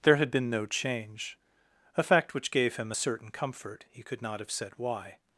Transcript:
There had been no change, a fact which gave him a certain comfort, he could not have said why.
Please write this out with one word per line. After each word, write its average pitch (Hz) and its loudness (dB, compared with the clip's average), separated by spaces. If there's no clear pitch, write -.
There 151 10
had 143 2
been 127 2
no 110 0
change, 110 -6
a 160 2
fact 170 4
which - -4
gave 123 4
him 110 -6
a 110 -6
certain 113 -4
comfort, 117 -8
he 120 -20
could 120 -8
not 107 -6
have 104 -10
said 101 -6
why. 107 -6